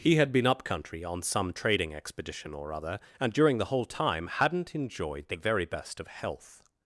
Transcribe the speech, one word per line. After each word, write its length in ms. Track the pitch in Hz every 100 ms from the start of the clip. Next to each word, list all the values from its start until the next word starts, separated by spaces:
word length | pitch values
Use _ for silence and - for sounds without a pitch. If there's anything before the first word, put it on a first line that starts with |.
He 140 | 160
had 160 | 160 139
been 160 | 127 123
up 160 | 135
country 400 | - 87 - 82
on 180 | 87 90
some 320 | - 107 92
trading 400 | - 113 101 80
expedition 600 | 76 - - 76 - 78
or 180 | 73 73
other, 240 | 78 78 98 - _
and 120 | 127
during 280 | 123 151 120
the 60 |
whole 200 | 95 131
time 400 | 113 - 151 80
hadn't 480 | 87 - 143 180 175
enjoyed 540 | 156 127 - 80 71 73
the 80 |
very 300 | 90 107 110
best 340 | 85 80 - -
of 80 | 95
health. 560 | - 101 73 - - _ _